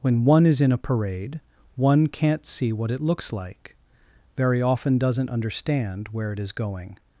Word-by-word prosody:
"When 120 -3 +2
one 155 +4 +7
is 150 -3 +4
in 135 -2 +5
a 125 - +1
parade 110 +2 -4 0.4
one 140 +4 +4
can't 155 +1 -1
see 120 -4 -2
what 115 +1 -4
it 130 +5 -4
looks 170 +2 -2
like, 95 -3 -11 0.6
very 125 -1 +1
often 130 +1 +1
doesn't 130 0 0
understand 115 -3 -4
where 110 -1 -5
it 105 - -8
is 100 -1 -6
going. 100 -3 -8
125 Hz, 175 wpm, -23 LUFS, 110-140 Hz, 0.6 s, one